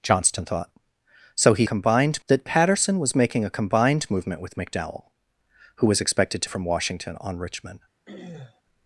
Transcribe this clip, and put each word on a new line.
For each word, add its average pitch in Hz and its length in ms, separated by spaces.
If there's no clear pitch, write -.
Johnston 92 420
thought, - 260
so - 180
he 107 140
combined, 117 640
that 135 160
Patterson 190 540
was 147 180
making 120 280
a 101 60
combined 117 600
movement 90 300
with 87 160
McDowell, 87 480
who 123 100
was 104 140
expected - 420
to - 80
from 92 160
Washington 85 560
on 90 180
Richmond. 90 420